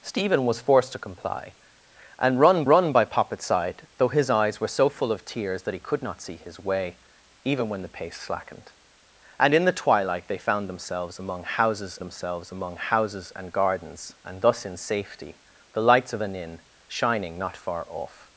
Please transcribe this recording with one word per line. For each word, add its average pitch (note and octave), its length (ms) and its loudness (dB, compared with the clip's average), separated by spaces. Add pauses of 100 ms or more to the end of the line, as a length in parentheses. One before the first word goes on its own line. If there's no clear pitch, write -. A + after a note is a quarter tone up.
Stephen F3+ 420 0
was A#2 140 0
forced C3 320 4
to - 80 -12
comply, - 540 -8 (640)
and B2+ 220 2
run E3 280 8
run D#3+ 260 6
by A#2 120 6
Poppet's - 420 -2
side, F#2 400 -2 (140)
though B2+ 100 4
his C3+ 220 0
eyes G#2+ 300 2
were A2 80 -2
so C#3 220 2
full A#2+ 220 -2
of G2+ 120 -2
tears F#2+ 400 -4
that G2 100 -4
he - 60 -8
could C#3 220 -4
not G2+ 200 -8
see E2 160 -12
his F2 220 -16
way, F#2+ 380 -2 (460)
even B2+ 260 -2
when F#2+ 140 -6
the - 140 -14
pace - 200 -10
slackened, - 540 -10 (680)
and C#3 160 6
in E3+ 120 4
the F#3 140 2
twilight F#2+ 480 2
they G2 120 -4
found G#2 280 -2
themselves F2+ 520 -8
among F#2 240 -8
houses G#2 560 -2
themselves F2 520 -8
among F2+ 240 -8
houses G2+ 580 -2
and F#2 180 -12
gardens, F#2 640 -2 (100)
and F#2 160 -12
thus A#2 240 2
in F#2 120 -8
safety, - 640 -6 (320)
the A2 100 0
lights B2 300 6
of G#2+ 80 -6
an G2 160 -4
inn E2+ 240 -10 (260)
shining G2+ 520 -2
not F#2 180 -6
far E2+ 340 -6
off. - 360 -12 (100)